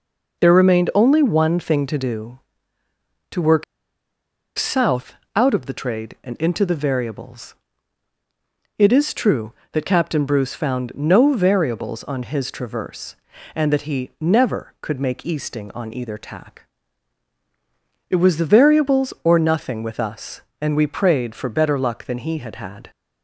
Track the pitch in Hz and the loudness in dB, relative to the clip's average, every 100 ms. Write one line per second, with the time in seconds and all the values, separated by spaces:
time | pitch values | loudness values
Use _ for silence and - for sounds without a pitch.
0 | _ _ _ _ 175 180 185 180 180 - | _ _ _ _ 6 6 6 4 2 2
1 | 247 311 269 156 156 170 - 147 139 147 | 4 4 4 2 2 0 0 -2 0 -2
2 | 127 110 110 127 _ _ _ _ _ _ | -4 -6 -8 -16 _ _ _ _ _ _
3 | _ _ _ 180 156 160 - _ _ _ | _ _ _ -2 2 2 0 _ _ _
4 | _ _ _ _ _ - - 262 220 127 | _ _ _ _ _ -10 -4 0 0 0
5 | - - _ 202 262 214 123 127 127 110 | -6 -20 _ 0 2 2 -4 -6 -6 -6
6 | 110 - 127 120 165 170 185 160 143 131 | -8 -12 -12 -2 -2 0 -2 0 0 -2
7 | 117 110 107 117 - _ _ _ _ _ | -4 -8 -16 -18 -20 _ _ _ _ _
8 | _ _ _ _ _ _ _ - 202 262 | _ _ _ _ _ _ _ 2 4 4
9 | 294 - 220 131 107 _ _ 156 - 185 | 2 -2 0 0 -4 _ _ -6 0 0
10 | 160 151 139 143 135 - 147 127 123 - | 0 -2 0 0 0 -4 -4 -2 -6 -4
11 | 147 196 285 254 180 202 143 113 113 117 | 2 4 4 2 2 2 0 -4 -6 -8
12 | - 135 107 143 123 - 120 117 92 - | -6 -8 -4 -6 -6 -8 -6 -6 -8 -12
13 | - - _ - - - 151 147 151 135 | -16 -18 _ -20 -12 -2 0 0 -2 -6
14 | 127 _ 160 214 247 123 - _ - 127 | -6 _ 2 2 2 -2 -8 _ -6 -2
15 | 131 123 160 151 - 120 101 120 113 123 | -2 -4 -6 -6 -6 -10 -10 -10 -8 -8
16 | 113 107 - 98 - - _ _ _ _ | -8 -8 -10 -16 -16 -20 _ _ _ _
17 | _ _ _ _ _ _ _ _ _ _ | _ _ _ _ _ _ _ _ _ _
18 | _ 180 185 156 156 208 294 302 277 269 | _ 2 2 2 4 6 6 4 2 0
19 | 262 - 165 170 160 160 - 110 113 107 | 0 -2 2 4 2 0 -2 -6 -6 -4
20 | 107 - - - _ _ 151 151 151 - | -6 -6 -16 -18 _ _ -2 0 -2 0
21 | 190 143 120 - 127 113 156 139 131 113 | 2 2 -2 -6 -4 0 0 0 -2 -4
22 | - 123 135 160 120 - 98 101 101 _ | -8 -6 -4 -6 -8 -10 -12 -12 -20 _
23 | _ _ | _ _